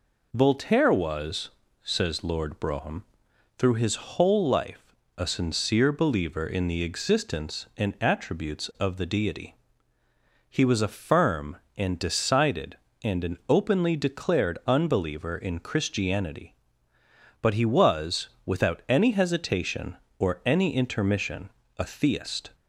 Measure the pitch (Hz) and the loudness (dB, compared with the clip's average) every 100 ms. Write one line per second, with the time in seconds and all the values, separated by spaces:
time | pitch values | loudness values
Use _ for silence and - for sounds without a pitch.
0 | _ _ _ 117 139 135 - 226 294 120 | _ _ _ 4 4 4 2 4 4 4
1 | 80 76 76 - - _ _ _ - - | 0 -2 -4 -6 -10 _ _ _ -6 0
2 | 90 78 87 82 78 73 85 69 78 78 | 0 0 -4 -2 -4 -4 -4 -4 -6 -10
3 | - _ _ _ _ - 127 113 113 - | -12 _ _ _ _ 0 2 2 0 -2
4 | - - 180 208 160 101 - - _ _ | -8 0 2 4 2 0 0 -14 _ _
5 | _ - 87 - 85 - - 107 135 147 | _ -8 -6 -2 -4 -2 0 2 2 2
6 | 160 107 80 80 80 92 87 85 85 87 | 0 0 -2 -4 -4 -2 -2 -2 -4 -6
7 | - 220 - 78 78 - - - 101 - | -2 -2 0 -6 -6 -10 -14 -4 -4 0
8 | 120 208 - 82 78 76 - - 98 92 | 0 0 -4 -6 -6 -6 -10 -4 -4 -2
9 | 87 104 104 78 - _ _ _ _ _ | -2 -2 -2 -4 -14 _ _ _ _ _
10 | _ _ _ _ _ - 131 117 104 - | _ _ _ _ _ 2 4 4 2 -4
11 | - 160 147 78 73 80 _ - 95 87 | 2 4 4 0 -6 -12 _ -4 -2 -2
12 | 87 - - 131 151 98 78 - _ _ | -2 -2 2 2 2 -2 -8 -16 _ _
13 | 113 90 87 87 - 160 208 190 170 160 | -2 -2 -2 -6 2 2 2 0 2 0
14 | 139 - - 165 92 85 - 131 165 117 | -2 -2 0 2 0 -2 0 2 4 2
15 | 82 76 85 85 98 85 - 156 - - | 0 -6 -6 -6 -4 -6 -4 -4 -4 -2
16 | 95 98 85 71 - _ _ _ _ _ | 0 0 -2 -8 -16 _ _ _ _ _
17 | _ _ - _ 113 107 113 139 165 78 | _ _ -20 _ 0 2 2 6 4 4
18 | 80 - - _ - 92 95 85 - 135 | -4 -6 -8 _ -6 0 0 0 0 4
19 | 240 196 180 170 - 95 85 - 76 90 | 4 2 0 0 -2 -2 -2 -6 -8 -12
20 | _ _ 95 - 123 165 190 131 123 - | _ _ 0 0 0 2 2 0 -2 0
21 | 98 101 - - 98 _ _ - 92 - | 0 0 -2 -8 -12 _ _ -8 -8 0
22 | 151 104 - - - _ | 0 0 -4 -10 -10 _